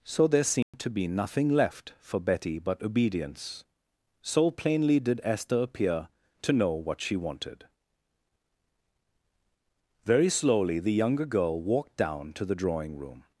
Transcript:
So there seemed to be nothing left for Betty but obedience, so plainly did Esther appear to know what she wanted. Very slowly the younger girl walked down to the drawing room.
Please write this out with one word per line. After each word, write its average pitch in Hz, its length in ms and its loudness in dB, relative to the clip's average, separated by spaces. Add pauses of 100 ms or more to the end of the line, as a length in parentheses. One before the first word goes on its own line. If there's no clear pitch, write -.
So - 240 2
there 147 160 4
seemed - 360 -2
to - 100 -6
be 101 180 -2
nothing 101 420 0
left 143 500 0
for - 200 -6
Betty 87 400 -2
but 90 220 -4
obedience, 107 800 -4 (580)
so 160 280 2
plainly 156 500 2
did 120 240 0
Esther 113 380 -2
appear 87 460 -2 (340)
to - 120 0
know 101 200 4
what 80 280 -6
she - 140 -4
wanted. 76 500 -8 (2500)
Very 135 240 4
slowly 104 500 2
the 101 140 0
younger 127 340 2
girl 87 340 0
walked 117 360 -2
down 78 360 -4
to 101 120 -6
the 95 100 0
drawing 80 420 -4
room. 65 280 -14 (160)